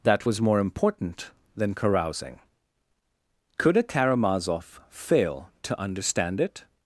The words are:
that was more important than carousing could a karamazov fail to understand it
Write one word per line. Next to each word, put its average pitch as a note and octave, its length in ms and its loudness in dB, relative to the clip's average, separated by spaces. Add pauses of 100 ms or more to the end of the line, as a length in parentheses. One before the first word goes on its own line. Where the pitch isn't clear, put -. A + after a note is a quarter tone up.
that G#2 220 2
was A2 180 0
more G#2+ 200 4
important G2 680 -2 (260)
than G#2 160 -2
carousing E2 680 -2 (1160)
could E3+ 220 4
a A#3 40 2
karamazov G2 960 0 (100)
fail E2+ 580 0 (140)
to - 180 -6
understand F#2+ 580 -2
it - 280 -6 (200)